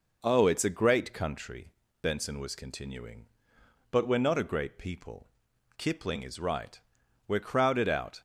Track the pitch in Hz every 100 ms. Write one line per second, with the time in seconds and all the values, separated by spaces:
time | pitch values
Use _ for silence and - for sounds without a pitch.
0 | _ _ 117 123 95 82 104 87 113 123
1 | - - 78 71 - 62 - _ _ _
2 | 80 73 - 71 67 - 67 - 69 64
3 | 58 57 58 _ _ _ _ _ _ 123
4 | 120 123 135 160 92 80 71 - 92 85
5 | - 52 - _ _ _ _ - 151 160
6 | 95 78 65 69 87 73 53 - _ _
7 | _ _ - 101 - 131 131 127 98 73
8 | 58 -